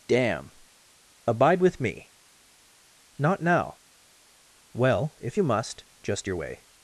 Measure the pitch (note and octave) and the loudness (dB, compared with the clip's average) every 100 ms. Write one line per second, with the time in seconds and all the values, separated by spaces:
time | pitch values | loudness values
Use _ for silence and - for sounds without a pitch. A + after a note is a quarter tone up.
0 | - A#2+ A#2+ D2+ C#2 - - _ _ _ | 2 2 2 -2 -8 -20 -20 _ _ _
1 | _ _ - A2+ C#3 F3+ F3+ - A#2+ - | _ _ -4 2 4 4 2 2 -6 -6
2 | - _ _ _ _ _ _ _ _ _ | -18 _ _ _ _ _ _ _ _ _
3 | _ - D3 F#3+ E3 E3+ D2+ - _ _ | _ -2 -2 0 2 0 0 -10 _ _
4 | _ _ _ _ _ _ _ - B2+ G2 | _ _ _ _ _ _ _ 0 2 2
5 | D3+ - A#2+ - E3 G#2 - - _ _ | -2 -6 -6 -2 0 -2 -2 -14 _ _
6 | - G2+ G2 F2 C2+ C2 _ _ | -6 -6 -4 -6 -8 -12 _ _